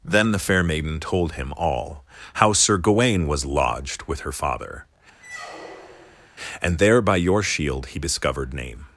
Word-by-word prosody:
Then 105 +1 +3
the 100 - 0
fair 95 -1 +2
maiden 80 -1 -3
told 85 0 -3
him 70 -2 -9
all 75 -2 -4 0.3
how 105 -1 +5
Sir 105 +1 +6
Gawaine 105 -1 +2
was 70 -1 -2
lodged 70 -1 -2
with - - -6
her - - -8
father: - - -6 1.8
And 85 -1 -1
there 110 +6 +6
by 105 -4 +2
your 95 +4 +2
shield 70 -9 -2
he - - -11
discovered 65 -1 -3
name. 65 -2 -11
85 Hz, 155 wpm, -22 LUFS, 70-100 Hz, 1.8 s, Sir